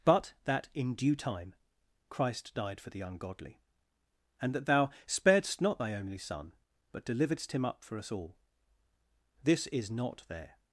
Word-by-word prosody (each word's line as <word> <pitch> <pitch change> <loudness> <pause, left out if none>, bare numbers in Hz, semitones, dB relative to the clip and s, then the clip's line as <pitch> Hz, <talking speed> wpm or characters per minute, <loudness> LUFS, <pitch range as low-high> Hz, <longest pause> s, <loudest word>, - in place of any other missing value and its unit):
But, - - +6
that 135 0 +1
"in 125 -4 -2
due 140 +4 +4
time, 95 -10 -6 0.6
Christ 125 -3 -2
died 100 -1 -4
for - - -12
the 100 - -10
ungodly" 90 -6 -10 0.8
and 125 +2 -1
that 145 - -3
thou 140 -1 +6 0.2
"sparedst 195 -2 +6
not 200 +2 +3
thy 110 -3 -2
only 95 -1 -6
Son, 80 -3 -8 0.4
but - - -10
deliveredst 160 +5 0
him 130 -3 0
up 125 - -4
for 110 - -8
us 105 - -9
all" 95 -7 -7 1.1
this 160 +2 +5
is 120 -7 -3
not 120 +2 -4
there. 80 -3 -11
120 Hz, 160 wpm, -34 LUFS, 95-140 Hz, 1.1 s, But